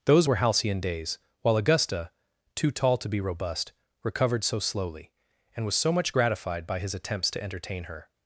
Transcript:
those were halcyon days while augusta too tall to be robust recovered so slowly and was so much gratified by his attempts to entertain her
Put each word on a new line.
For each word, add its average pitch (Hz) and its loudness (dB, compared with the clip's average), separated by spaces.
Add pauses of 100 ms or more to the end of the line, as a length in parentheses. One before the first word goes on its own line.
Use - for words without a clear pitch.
those 151 8
were 131 4
halcyon 104 2
days 85 -4 (240)
while 113 4
augusta 104 2 (440)
too 151 0
tall 127 2
to 107 -6
be 104 0
robust 90 -4 (320)
recovered 117 0
so 110 -2
slowly 87 -6 (440)
and 113 -4
was 101 0
so - 2
much 175 0
gratified 101 0
by 92 -4
his 95 -4
attempts 95 -4
to - -6
entertain 95 -8
her 82 -12 (160)